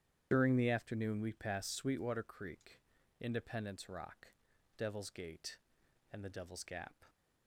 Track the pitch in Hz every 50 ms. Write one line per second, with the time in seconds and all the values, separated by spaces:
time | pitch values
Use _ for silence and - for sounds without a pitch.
0 | _ _ _ _ _ _ 135 131 131 131 127 127 120 120 117 117 - - 120 110
1 | 110 107 107 104 110 113 107 _ - 110 98 98 - - - - - 135 135 -
2 | 101 120 117 113 110 - - - 104 87 76 - _ - - _ _ _ _ _
3 | _ _ _ _ - 120 117 117 - - - 113 107 101 98 - - - 95 85
4 | 78 82 - _ - - _ _ _ _ _ _ _ _ _ - 113 107 104 104
5 | 101 - _ - 90 82 80 - - - - - _ _ _ _ _ _ _ _
6 | _ _ - 104 101 98 92 95 90 85 90 - - - 90 87 - - - _
7 | - - _ _ _ _ _ _ _